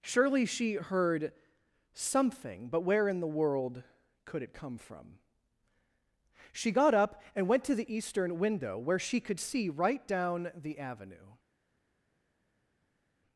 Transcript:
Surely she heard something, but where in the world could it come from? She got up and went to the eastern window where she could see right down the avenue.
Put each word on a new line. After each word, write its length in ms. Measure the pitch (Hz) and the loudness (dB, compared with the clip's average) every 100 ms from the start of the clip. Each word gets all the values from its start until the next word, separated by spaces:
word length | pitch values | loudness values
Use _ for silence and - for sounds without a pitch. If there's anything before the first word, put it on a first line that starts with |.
Surely 440 | - 240 277 269 | 2 2 4 4
she 280 | 233 - 233 | 0 0 -2
heard 580 | 208 165 190 175 160 156 - _ _ _ _ _ | -4 -2 0 2 0 -4 -8 _ _ _ _ _
something, 760 | - - 269 269 - 127 92 120 | -8 0 2 2 0 -12 -10 -4
but 120 | 165 | -2
where 260 | 180 208 202 | 2 2 2
in 120 | 185 | 0
the 80 | 165 | -2
world 560 | 151 151 139 127 123 - _ _ _ | 0 2 2 -2 -8 -16 _ _ _
could 160 | - 160 | -10 -8
it 120 | 123 | -8
come 240 | - 147 117 | -12 -12 -12
from? 420 | - 85 - 90 _ _ _ _ _ _ _ _ _ _ _ _ - | -14 -18 -20 -20 _ _ _ _ _ _ _ _ _ _ _ _ -16
She 180 | - 233 | -4 0
got 220 | 226 294 | 4 6
up 280 | 220 208 - - | 6 4 0 -8
and 120 | - 185 | -2 2
went 160 | 247 | 2
to 100 | - | 2
the 160 | 233 233 | -2 0
eastern 460 | 220 - 208 180 170 | -6 -4 -2 -2 0
window 380 | 208 208 113 98 | 0 0 -4 -4
where 220 | 127 180 | 0 0
she 200 | - 240 | 0 -2
could 200 | - 190 | -2 -6
see 300 | - 262 190 | -2 -2 -2
right 380 | 143 185 277 - | 2 0 0 -2
down 440 | 190 180 175 175 175 | -2 0 -2 -6 -8
the 220 | 151 143 | -10 -8
avenue. 560 | 135 117 95 85 95 113 _ _ _ _ _ _ _ _ _ _ _ _ _ _ _ _ _ _ _ | -10 -10 -14 -18 -20 -20 _ _ _ _ _ _ _ _ _ _ _ _ _ _ _ _ _ _ _